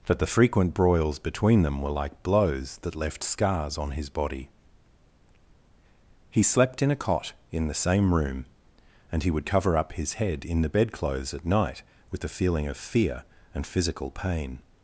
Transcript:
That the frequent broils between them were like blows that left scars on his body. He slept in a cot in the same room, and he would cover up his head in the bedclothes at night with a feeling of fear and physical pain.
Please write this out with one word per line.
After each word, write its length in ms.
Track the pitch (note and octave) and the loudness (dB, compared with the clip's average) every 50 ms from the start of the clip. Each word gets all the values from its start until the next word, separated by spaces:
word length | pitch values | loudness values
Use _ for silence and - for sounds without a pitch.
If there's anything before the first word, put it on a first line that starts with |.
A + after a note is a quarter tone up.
| _ | _
That 140 | - F2 - | 0 0 0
the 80 | F#2 | 0
frequent 460 | - - A2+ A#2+ B2 - G#2+ F#2 F2 D2+ | 0 4 4 4 6 6 2 2 2 2
broils 460 | - F#2 F2+ F2 E2 D#2 D2+ D2 - | 4 4 4 4 4 2 0 -2 -4
between 420 | - D#2+ - - G#2 G#2+ A#2 G#2+ | -8 -8 -4 2 4 4 6 6
them 200 | E2 D2 C#2 C#2 | 4 2 0 -2
were 100 | C#2 C#2+ | -4 -4
like 320 | D2 D2 C#2+ C#2+ - - _ | -4 -4 -4 -6 -8 -8 _
blows 540 | F2+ G2 G#2+ G#2 E2+ C#2 C2+ C2+ B1+ - - | 2 2 4 4 2 0 -2 -6 -8 -12 -10
that 140 | - F2 D#2 | -10 -8 -6
left 280 | D#2 D#2 D#2 - - - | -4 -6 -6 -4 -6 -8
scars 540 | - - - A2 G2 F#2+ E2 D2+ D2 C#2+ | -8 -2 0 0 0 0 -2 -4 -6 -6
on 140 | D#2+ D2 C#2+ | -6 -6 -4
his 180 | C#2 D2+ C#2+ C2+ | -4 -6 -6 -4
body. 400 | _ - D2 C#2+ C#2 C2+ C2 - _ _ _ - _ _ _ _ _ _ _ _ _ _ _ _ _ _ _ _ - _ _ _ _ _ _ _ _ _ _ _ - _ _ - | _ -4 -4 -2 -4 -8 -12 -14 _ _ _ -20 _ _ _ _ _ _ _ _ _ _ _ _ _ _ _ _ -20 _ _ _ _ _ _ _ _ _ _ _ -20 _ _ -2
He 140 | - A2+ | 2 2
slept 400 | G2+ - - A#2+ B2+ B2+ - - | 2 4 4 4 4 4 2 0
in 100 | C#3 C#3 | 0 0
a 40 | D3 | 0
cot 380 | C#3 - - F2 C#2 - - - - _ _ | -2 0 0 0 0 -2 -8 -16 -18 _ _
in 160 | - E2 D#2+ | -4 -2 -2
the 60 | D2+ D2 | -2 -2
same 400 | - - F#2 F#2 G2+ G2+ F#2 F2 | -2 0 2 4 4 4 4 4
room, 320 | E2 D2+ C#2 C2 C2 C2 - _ _ _ - _ - _ - _ - _ - | 4 2 0 -4 -8 -10 -12 _ _ _ -20 _ -20 _ -20 _ -20 _ -4
and 120 | - D#2+ E2+ | -2 0 0
he 80 | F#2 | 2
would 140 | D#2 D#2 D2 | 0 0 -2
cover 300 | - - F#2+ F2 G2 E2 | 2 0 2 2 4 2
up 180 | D#2+ D#2 - - | 2 0 -2 -6
his 200 | - D#2+ - - | -6 -6 -6 -4
head 320 | - A2+ G2 D#2+ C#2 - | -4 -2 -2 -2 -4 -4
in 160 | D#2+ E2+ E2 | -2 0 0
the 80 | D#2+ D2+ | 0 2
bedclothes 640 | - G#2 A2+ A2 - - - C#2+ C2+ C2 C2 C2+ - | 2 0 0 0 -2 -4 -4 -2 -2 -4 -6 -8 -10
at 120 | C2+ - | -8 -2
night 380 | E2+ F#2+ A2 G2 C2+ B1 - - _ _ _ _ - | 0 2 2 2 0 -4 -12 -18 _ _ _ _ -12
with 120 | - - - | -10 -8 -8
a 60 | D#2 | -8
feeling 380 | - - F#2 F2+ E2+ D#2 D2 | -4 0 0 0 2 0 -2
of 100 | C#2+ C#2+ | -4 -6
fear 480 | - - - - A#2+ G#2+ D#2 B1 A#1+ - _ - - - _ - | -10 -12 0 0 2 2 2 -2 -8 -12 _ -20 -20 -20 _ -8
and 120 | D2 C#2 | -8 -8
physical 460 | - - F#2 E2+ E2+ D2+ - C#2+ C2+ | -2 -2 -2 -2 -2 -4 -6 -10 -10
pain. 480 | - - - F#2+ F2 D#2+ C#2+ C2+ B1+ B1+ - _ - _ | -8 -6 -4 -2 -2 -2 -4 -6 -10 -14 -16 _ -20 _